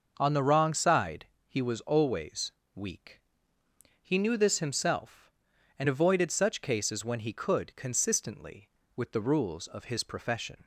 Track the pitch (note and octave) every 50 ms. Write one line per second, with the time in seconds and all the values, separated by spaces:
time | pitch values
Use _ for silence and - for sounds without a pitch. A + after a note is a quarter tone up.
0 | _ _ _ - C#3+ C#3+ D3 C#3+ C3+ C#3 D3 D#3 D#3+ D#3+ D3+ - - F3+ D#3+ C3+
1 | G2+ E2+ D#2 - - _ _ _ _ _ - C3+ B2+ B2 A#2 G#2+ - - D3 D#3
2 | D#3 C3+ G#2+ E2 D2+ D2+ - - - - _ _ _ _ _ F#2 G2+ F#2+ E2 -
3 | _ - - _ _ _ _ _ _ _ _ _ _ _ _ _ _ _ _ _
4 | _ _ F3+ F#3+ G3+ A3 A#3+ G#3+ G#3+ G3+ - - E3 C#3+ C3+ - - E3+ D#3 F#2
5 | - - - - _ _ _ _ _ _ _ _ _ _ _ - C3+ C#3 C3+ C3+
6 | E3 F3+ F#3+ F#3 F3+ D#3+ - - F#3+ A3 - - - - A#2+ G#2+ G2+ - A2+ G2+
7 | G#2+ A#2 A#2+ A#2 G#2+ A2+ G2+ - - - F#3 - F2 - _ - - B2+ A#2+ -
8 | - A3+ A3 - - - G2+ - - D2+ - G2+ G#2 _ _ _ _ _ _ -
9 | A#2+ - - A2+ G2+ B2 D3+ D#3 A#2+ F2+ D#2 D#2+ - - - G#2 - - A#2+ G#2+
10 | - - - A#2+ - - A#2+ A2 - - - - -